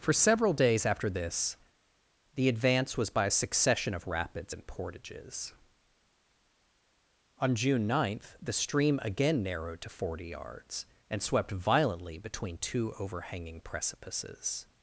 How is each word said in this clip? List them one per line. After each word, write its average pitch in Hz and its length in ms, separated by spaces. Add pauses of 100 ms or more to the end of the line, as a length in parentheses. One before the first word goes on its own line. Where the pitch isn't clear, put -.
For 156 120
several 220 400
days 123 300
after 107 280
this 87 460 (760)
the 131 160
advance 127 480
was 110 140
by 104 160
a 98 100
succession - 560
of 87 140
rapids 85 480
and 87 120
portages. - 880 (1900)
On 131 140
June 120 320
ninth 113 560
the 113 120
stream 143 500
again 135 400
narrowed 85 380
to - 80
forty 82 400
yards - 560 (240)
and 107 120
swept 110 300
violently 92 680
between 104 420
two 113 380
overhanging 87 600
precipices. - 1080 (160)